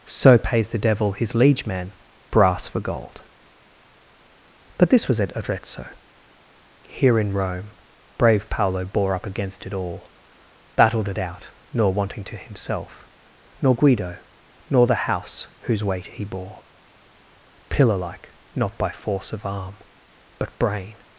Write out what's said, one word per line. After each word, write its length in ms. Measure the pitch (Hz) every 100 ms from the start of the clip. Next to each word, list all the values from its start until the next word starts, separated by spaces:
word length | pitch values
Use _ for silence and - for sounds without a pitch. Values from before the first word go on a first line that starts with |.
So 320 | - - 135 123
pays 320 | - 117 107
the 80 | 107
devil 360 | 113 107 104
his 200 | 95 113
liegeman, 580 | 117 139 135 - 92 90 - - _ _
brass 360 | 113 95 90 -
for 120 | 113
gold. 440 | 98 82 - - - _ _ _ _ _ _ _ _ _ _ _ _ _ _ -
But 120 | 175
this 180 | 254 -
was 120 | 113
at 160 | 98 117
Arezzo: 540 | 104 95 - - - - _ _ _ _ _ _ _ _
here 360 | - - 131 113
in 140 | 101
Rome 380 | 98 95 90 104 - _ _ _ -
Brave 320 | 117 104 -
Paolo 360 | - 98 92 92
bore 280 | 104 95
up 120 | 92 104
against 400 | 95 98 - 98
it 80 |
all 360 | 98 90 85 - - _ _ _ _ _ -
Battled 320 | 113 110 104
it 100 | 98
out, 320 | 90 87 - - -
nor 200 | 120 101
wanting 300 | 95 98 - 95
to 120 | 104
himself 680 | - 104 - 95 87 - - _ _ _ - -
Nor 140 | 139 123
Guido 440 | 147 117 90 87 - _ _ _ -
nor 180 | 135 120
the 220 | 113 -
House 380 | 92 - - - -
whose 220 | - 107
weight 240 | 104 92 -
he 160 | -
bore 400 | 101 98 92 101 - _ _ _ _ _ _ _ _ - _
Pillar 300 | - 127 98
like, 360 | 90 - - - _ -
not 220 | 101 -
by 120 | 92
force 440 | - - 95 -
of 120 | 98 98
arm 320 | 98 92 101 - _ _ _ _ _
but 200 | - -
brain. 380 | 113 101 95 104 -